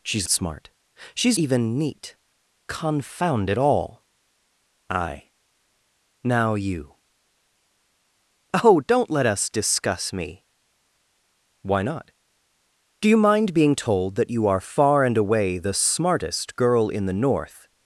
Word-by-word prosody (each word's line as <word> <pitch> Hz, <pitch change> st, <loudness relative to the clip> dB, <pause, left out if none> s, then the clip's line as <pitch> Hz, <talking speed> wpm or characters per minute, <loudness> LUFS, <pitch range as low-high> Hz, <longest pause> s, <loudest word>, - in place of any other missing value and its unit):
She's -, -, -2 dB
smart, -, -, -1 dB, 0.4 s
she's 245 Hz, -4 st, +2 dB
even 130 Hz, -6 st, 0 dB
neat, 150 Hz, -4 st, -6 dB, 0.5 s
confound 150 Hz, -, -3 dB
it 100 Hz, -, 0 dB
all 140 Hz, 0 st, 0 dB, 0.9 s
I -, -, -6 dB, 0.9 s
Now 115 Hz, -3 st, +1 dB
you'' 95 Hz, -8 st, -7 dB, 1.7 s
Oh, -, -, +7 dB
don't 240 Hz, -4 st, +1 dB
let 140 Hz, -5 st, +1 dB
us 105 Hz, -4 st, +1 dB
discuss -, -, -1 dB
me!'' -, -, -10 dB, 1.2 s
Why -, -, -1 dB
not? -, -, -7 dB, 0.9 s
Do 215 Hz, -, +3 dB
you 225 Hz, -, +7 dB
mind 210 Hz, -1 st, +4 dB
being 150 Hz, -3 st, +4 dB
told 95 Hz, -5 st, -2 dB
that -, -, -1 dB
you 115 Hz, -3 st, 0 dB
are 95 Hz, -1 st, +1 dB
far 140 Hz, +4 st, +3 dB
and 120 Hz, -3 st, 0 dB
away 100 Hz, -4 st, 0 dB
the 100 Hz, +2 st, -4 dB
smartest 170 Hz, -, 0 dB
girl 120 Hz, -3 st, +2 dB
in 105 Hz, -2 st, -5 dB
the 95 Hz, -, -3 dB
North 130 Hz, +7 st, -3 dB
125 Hz, 120 wpm, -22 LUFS, 100-155 Hz, 1.7 s, Oh